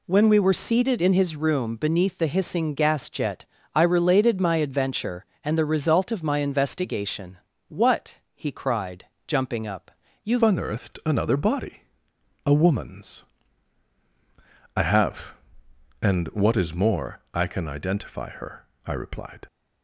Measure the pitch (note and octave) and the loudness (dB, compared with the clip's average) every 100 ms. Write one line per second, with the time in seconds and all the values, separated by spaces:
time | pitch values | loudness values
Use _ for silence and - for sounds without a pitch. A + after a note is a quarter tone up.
0 | - F#3+ A3 G#3 F#3 F#3 - A#3 B3 A#3 | 2 4 6 6 4 0 0 0 2 2
1 | F3+ F#3 F#3 D#3 D#3 D3 A2+ A2+ D3+ E3 | 2 4 2 0 0 2 0 -2 0 2
2 | F#3+ - D#3 E3+ F3+ F3 D#3+ C#3+ D3+ D#3 | 0 0 -2 -2 -2 -2 -2 0 0 0
3 | - - A2 F#2 - _ _ D3+ E3+ F3 | -6 -4 -4 -4 -14 _ _ 0 2 4
4 | F3 F#3+ A3 F#3+ F3 E3 D3 C3+ C3+ B2+ | 4 4 4 2 0 0 0 -2 -2 -2
5 | G2+ F2+ _ _ D3+ D#3+ D3+ D#3 D3 E3 | -6 -8 _ _ -2 0 2 0 4 2
6 | F#3+ G#3+ D#3 D3 C#3+ C#3 C#3 - F3 A2+ | 2 -4 -2 0 0 0 -2 -2 -4 -4
7 | G2+ - F#2 F#2 _ _ _ D3+ A#3+ G3+ | -4 -8 -12 -16 _ _ _ 0 0 0
8 | - - _ _ D3 - C3+ A#2 F#2 F#2 | -6 -20 _ _ -8 -4 -2 -2 -4 -10
9 | - _ - C3+ C3 A2+ A2 G2 - _ | -18 _ -2 -2 0 -4 -6 -8 -12 _
10 | _ _ - A#3+ A3 D#3+ C#2+ A2 - - | _ _ -4 2 4 2 0 -4 -8 -6
11 | D#3+ B2+ D#2+ C#3+ G3+ C4+ - - _ _ | -2 0 0 0 0 -2 -6 -14 _ _
12 | _ _ _ _ - D3 E3+ B2 C2 F#2 | _ _ _ _ 2 4 4 2 -4 -12
13 | - - _ _ _ _ _ _ _ _ | -10 -10 _ _ _ _ _ _ _ _
14 | _ _ _ _ _ _ _ - D#2+ G#2+ | _ _ _ _ _ _ _ -2 2 2
15 | D#2+ - - - _ - - - _ _ | 0 -4 -16 -20 _ -20 -20 -20 _ _
16 | G#2+ F#2 E2+ - G#2 A2+ E2 D#2+ G2+ F2 | 0 2 -2 0 2 2 -2 0 0 0
17 | B1+ - _ E2+ F2+ - D#2+ D2 F2+ G2+ | -4 -10 _ -4 -2 -4 -6 -6 -4 -4
18 | - - - - - - _ _ - C#2 | -6 -10 -10 -10 -14 -14 _ _ -6 -6
19 | G#1+ - - - - _ _ _ | -6 -10 -12 -16 -20 _ _ _